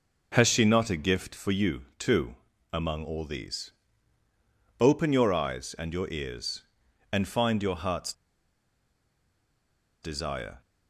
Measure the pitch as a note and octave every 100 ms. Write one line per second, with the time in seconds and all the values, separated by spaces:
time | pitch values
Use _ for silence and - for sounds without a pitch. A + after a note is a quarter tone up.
0 | _ _ _ - A#2 - A2 A2+ G#2+ E2+
1 | D#2+ F#2 - - - G2 G2+ C2 - _
2 | - G2+ A#1+ - _ _ _ E2 E2 D#2
3 | D#2 D#2+ D2+ C#2 G1+ - - _ _ _
4 | _ _ _ _ _ _ _ _ B2 D3
5 | D#3+ C3+ A2+ F2 C#2 B1+ - - E2 E2+
6 | F#2+ D#2+ C2+ A#1 - - _ _ _ _
7 | _ G2+ F#2+ A#2+ A#2 A2 G2 E2+ F#2+ E2+
8 | - - _ _ _ _ _ _ _ _
9 | _ _ _ _ _ _ _ _ _ _
10 | E2 C#2+ D2+ C2+ G#1+ G1+ _ _